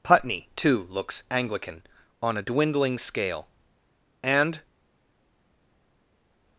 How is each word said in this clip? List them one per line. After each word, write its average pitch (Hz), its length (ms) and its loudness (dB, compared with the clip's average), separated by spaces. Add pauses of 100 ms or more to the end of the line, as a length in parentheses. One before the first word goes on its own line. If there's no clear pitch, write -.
Putney, 127 520 4
too, 113 340 2
looks 95 400 -6
Anglican 107 540 -4 (380)
on 113 160 -2
a 104 40 -4
dwindling 135 600 0
scale. 90 500 -6 (760)
And 147 380 2 (2000)